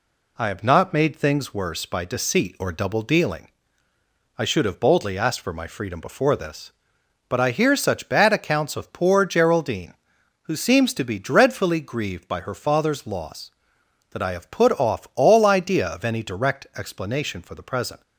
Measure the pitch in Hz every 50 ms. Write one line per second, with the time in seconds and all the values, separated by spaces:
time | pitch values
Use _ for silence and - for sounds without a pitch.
0 | _ _ _ _ _ _ _ - 120 107 95 90 104 120 139 175 185 185 - 151
1 | 156 156 127 - - 143 143 147 123 - - 104 92 85 87 - - _ - 90
2 | 87 87 - 82 - - - 190 - - - _ 95 92 82 - 101 95 101 110
3 | 110 - 151 170 170 113 82 73 - - _ _ _ _ _ _ _ _ _ _
4 | _ _ _ _ _ _ _ - 113 - - 165 139 101 85 - - 127 170 180
5 | - 101 92 92 110 123 - - - 98 82 82 82 - - - 107 95 87 85
6 | - - - - 131 143 131 87 80 78 78 - - - _ _ _ _ _ _
7 | _ _ _ _ _ _ 127 120 127 127 120 - 220 269 285 - - - 117 -
8 | - _ 127 151 202 220 208 - - - 151 151 156 139 - 110 - _ - -
9 | 175 180 196 196 196 175 - 170 165 165 170 170 147 135 113 92 87 - - _
10 | _ _ _ _ _ _ _ _ _ - 156 - - - 254 269 269 233 - -
11 | 135 117 110 101 - - 135 190 254 254 - - 190 175 170 165 139 - - 117
12 | 107 98 92 87 _ _ 92 87 85 101 98 - - 147 147 156 151 156 147 135
13 | - 113 104 90 78 73 - - - - _ _ _ _ _ _ _ _ _ _
14 | _ _ _ 87 101 92 92 85 - _ - - 226 247 - - 135 110 95 -
15 | - - _ - 131 170 214 226 214 202 196 190 180 - 190 147 95 85 80 87
16 | - 117 113 113 107 - 95 92 123 139 135 - - - _ - 98 - - -
17 | 98 98 123 147 143 - - 90 - - 85 80 - - - 127 113 - - -
18 | _ _ _